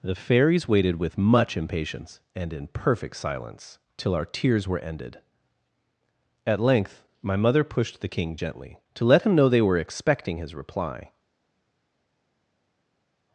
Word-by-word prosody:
The 95 0 -4
Fairies 145 - +3
waited 100 -5 +3
with 85 -1 -5
much 115 +4 +4
impatience, 80 -2 -7
and 85 -3 -7
in 70 -3 -10
perfect - - -2
silence, - - -9 0.2
till - - -2
our - - -3
tears 110 -7 0
were 90 -2 -2
ended. 75 -7 -11 1.3
At 110 -2 +1
length 120 -4 +1 0.2
my 95 -1 -2
mother 120 +9 +4
pushed 120 -5 -4
the - - -5
King 80 -4 -5
gently - - -10
to - - -3
let 135 +8 +7
him 210 -5 +3
know 140 -4 +7
they 120 -2 +5
were 95 -4 +3
expecting 85 +1 -2
his 85 -4 -11
reply. - - -8
100 Hz, 145 wpm, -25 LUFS, 85-120 Hz, 1.3 s, let